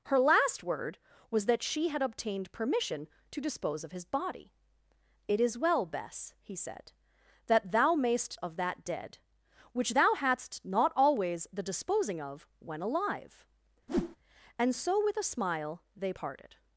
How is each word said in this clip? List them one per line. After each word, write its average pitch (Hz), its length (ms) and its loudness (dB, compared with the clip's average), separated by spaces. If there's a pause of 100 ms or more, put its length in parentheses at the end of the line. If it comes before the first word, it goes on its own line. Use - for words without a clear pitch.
Her 269 120 4
last 349 440 4
word 170 340 -4 (320)
was 214 160 0
that 233 180 2
she 320 260 -2
had 285 120 -4
obtained 208 500 -4
permission 226 560 -2 (240)
to 294 100 -6
dispose 160 420 -4
of 151 80 -12
his 180 140 -10
body. 277 460 -6 (760)
'It 208 120 2
is 240 180 0
well, 294 280 2
Bess,' 143 560 -10
he 196 140 -12
said, - 360 -12 (540)
'that 220 260 4
thou 247 220 6
mayst 247 460 0
of 165 200 -8
that 180 280 -4
dead, - 340 -8 (560)
which 240 200 0
thou 349 220 6
hadst - 480 -2
not 220 320 2
always 202 560 4
the 185 120 -6
disposing 196 580 -2
of 139 260 -10 (120)
when 156 220 -8
alive.' 254 640 -4 (1120)
And 247 160 2
so, 403 280 0
with 415 140 0
a 415 60 -2
smile, 170 580 -4 (160)
they 185 160 -2
parted. - 460 -10 (200)